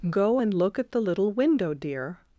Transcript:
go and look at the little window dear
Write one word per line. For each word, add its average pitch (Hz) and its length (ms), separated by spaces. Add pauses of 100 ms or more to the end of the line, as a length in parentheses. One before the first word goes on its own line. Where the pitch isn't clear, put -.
go 202 300
and 220 160
look 185 260
at 254 120
the 233 100
little 196 280
window 220 440
dear 143 460 (180)